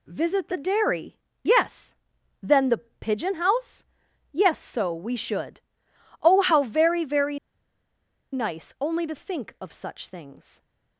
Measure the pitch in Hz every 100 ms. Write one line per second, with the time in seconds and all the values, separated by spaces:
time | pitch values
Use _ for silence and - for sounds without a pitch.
0 | - 175 330 392 - 349 302 415 370 170
1 | - _ _ _ - 494 - - - _
2 | _ _ _ _ 196 277 269 233 _ _
3 | - 214 359 330 349 494 - - _ _
4 | _ _ _ 285 403 - - - 185 165
5 | 196 247 - 202 135 - _ _ _ _
6 | _ - 320 381 359 320 247 262 330 339
7 | 294 285 285 285 _ _ _ _ _ _
8 | _ _ _ 262 214 165 - - 302 330
9 | 320 311 - 339 220 _ 185 - 175 -
10 | - 180 143 143 - - _ _ _